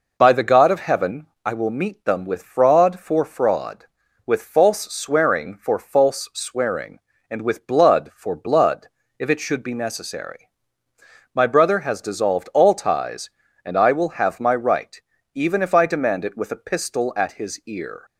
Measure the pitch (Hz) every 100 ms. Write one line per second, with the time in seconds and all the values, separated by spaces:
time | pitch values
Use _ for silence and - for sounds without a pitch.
0 | _ _ 123 127 117 127 160 185 - 113
1 | 95 131 156 _ - 117 110 120 202 185
2 | - 92 92 90 _ - 127 156 180 180
3 | - 160 151 - 120 85 57 - _ _
4 | _ _ - 113 - 156 196 208 - -
5 | - 151 156 87 78 101 - 107 _ 143
6 | 135 - - - - 123 120 85 55 50
7 | _ _ _ 113 113 110 - 139 165 87
8 | - _ 104 82 - 151 98 - _ _
9 | _ _ 127 151 - 139 123 120 113 -
10 | 85 76 50 - _ _ _ _ _ _
11 | _ _ _ - 123 139 170 196 143 107
12 | - 98 104 92 - 147 190 190 104 76
13 | 62 58 - _ _ _ 90 92 113 143
14 | 170 - 98 - 120 123 120 95 - -
15 | _ _ _ 139 156 196 180 175 165 156
16 | 127 95 101 - 104 - - - - 127
17 | 123 104 98 - 101 - - 101 65 50
18 | _